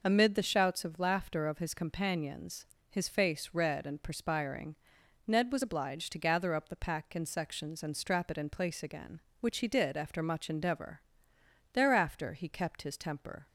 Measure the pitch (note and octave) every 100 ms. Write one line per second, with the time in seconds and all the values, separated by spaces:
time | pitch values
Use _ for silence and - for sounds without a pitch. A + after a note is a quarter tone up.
0 | F#3+ G3+ G#3+ G3+ G3 G#3 F#3 - E3+ D#3+
1 | F3+ F#3+ - E3 D#3 D3+ E3 - E3 E3+
2 | G3 F3+ C#3+ - E3+ - - _ _ G3+
3 | F3+ - F#3 D3+ - E3+ E3 D3 C#3+ D3
4 | - D3+ - D#3 C#3+ C3+ D#3 D3+ _ -
5 | _ _ - A3+ B3 C4+ A#3+ D#3+ C3+ C#3+
6 | - E3+ E3 E3+ F3+ D#3 - - - D#3
7 | - F3 D#3+ - D#3 - D3+ D#3+ D3+ D3
8 | - F3+ F3 D#3 D3 - F3+ - D#3 D3+
9 | - E3+ _ _ A#3 - A3+ C4+ D3 C#3+
10 | D3+ - D#3+ D#3+ - D#3 E3+ D#3 - D#3
11 | _ _ _ _ _ _ _ - C#4 A#3+
12 | E3 - - D#3 E3+ - E3+ - D3 -
13 | E3 D3 - - C#3+